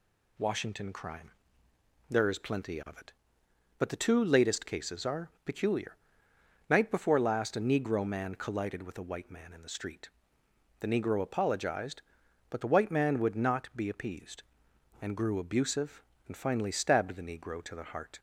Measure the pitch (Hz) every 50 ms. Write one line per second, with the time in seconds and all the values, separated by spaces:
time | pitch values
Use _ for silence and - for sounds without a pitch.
0 | _ _ _ _ _ _ _ - 107 107 110 - - 113 101 - 104 98 95 -
1 | - 87 80 82 80 - _ _ _ _ _ _ _ _ _ _ _ _ _ _
2 | _ _ 117 117 110 101 98 - - - 110 98 92 - 85 76 73 - - -
3 | - - _ _ _ _ _ _ _ _ _ _ _ _ _ _ - - - -
4 | - - 226 240 233 180 143 131 123 113 107 - - - - 80 - - 87 85
5 | - 123 139 165 170 - _ _ _ - - - - 208 202 127 - - - _
6 | _ _ _ _ _ _ _ _ _ _ _ _ _ _ 147 196 220 - - 175
7 | - 160 151 135 120 113 110 110 110 - - 113 107 123 139 139 131 110 110 104
8 | 101 101 101 95 95 95 92 - - - 101 101 98 101 95 92 92 90 - -
9 | 92 90 90 87 90 _ 90 85 82 85 87 82 82 80 - - - 90 - -
10 | - - _ _ _ _ _ _ _ _ _ _ _ _ _ _ - 107 113 120
11 | 110 113 110 101 95 - - - 196 165 110 92 101 90 85 98 110 139 - -
12 | _ _ _ _ _ _ _ _ _ _ - 117 - 117 151 190 220 214 165 151
13 | 147 151 143 120 113 113 98 110 120 127 123 131 - - - 120 107 101 101 -
14 | - 117 87 78 - - - - _ _ _ _ _ _ _ _ _ _ _ -
15 | - 101 104 101 113 110 104 95 90 87 101 123 135 - - 143 147 147 - -
16 | _ _ _ _ _ - 95 - - 135 127 113 107 101 92 - - - 143 117
17 | 95 95 92 95 87 85 85 82 - 90 82 85 - - 87 82 82 - - 82
18 | 78 - - -